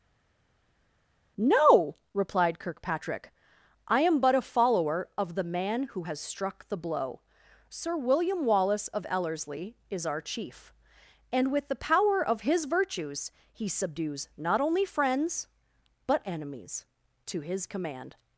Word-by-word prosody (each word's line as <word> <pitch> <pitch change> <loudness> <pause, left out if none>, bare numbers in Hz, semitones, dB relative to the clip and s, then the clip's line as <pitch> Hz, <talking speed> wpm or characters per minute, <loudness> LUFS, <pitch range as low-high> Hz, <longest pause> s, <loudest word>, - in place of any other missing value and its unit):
"No," 285 +6 +7 0.2
replied 180 -4 +1
Kirkpatrick; 165 -1 -5 0.6
"I - - +5
am 320 -4 +4
but 260 0 +6
a 260 - +4
follower 185 - +2
of 185 -4 -3
the 190 - 0
man 190 +9 -2
who 185 -5 -6
has 155 -3 -6
struck 195 +3 -6
the 205 - -4
blow. 165 -1 -5 0.5
Sir 335 0 -4
William 320 +4 +1
Wallace 205 -1 +3
of 210 -3 -4
Ellerslie 165 +2 -4
is 180 -5 -4
our 155 0 -2
chief; 220 +8 -9 0.6
and 255 +1 +2
with 285 0 -1
the 275 - -4
power 385 +4 +4
of 225 -1 0
his 310 +6 +2
virtues 185 - -2 0.2
he 220 -3 -6
subdues 155 -7 -3
not 170 - +1
only 345 +7 +2
friends, 290 0 0 0.6
but 280 +4 +2
enemies, 150 - -8 0.4
to 175 - -4
his 180 +5 -4
command." 155 -10 -8
200 Hz, 135 wpm, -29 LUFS, 170-275 Hz, 0.6 s, No